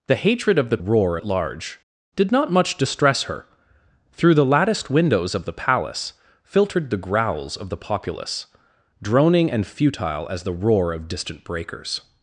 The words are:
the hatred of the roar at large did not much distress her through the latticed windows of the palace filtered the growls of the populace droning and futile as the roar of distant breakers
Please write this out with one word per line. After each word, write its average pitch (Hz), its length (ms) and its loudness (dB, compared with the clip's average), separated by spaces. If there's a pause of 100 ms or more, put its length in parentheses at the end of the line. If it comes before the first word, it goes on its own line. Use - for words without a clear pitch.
the 131 80 4
hatred 208 420 2
of 123 120 0
the 117 80 2
roar 92 400 2
at 87 80 -6
large 82 540 -4 (360)
did 196 160 2
not 262 200 2
much 180 260 2
distress 139 460 0
her - 240 -10 (640)
through 165 220 4
the 147 100 6
latticed 151 460 0
windows 123 440 2
of 90 100 -4
the 82 80 -6
palace - 640 -4 (280)
filtered 190 480 0
the 107 60 0
growls 92 600 -2
of 95 120 -10
the - 80 -6
populace - 720 -8 (560)
droning 156 480 4
and 110 160 -2
futile 82 640 -2
as 90 140 -6
the 92 100 -4
roar 90 400 2
of 80 160 -8
distant 80 360 -10
breakers - 560 -10 (220)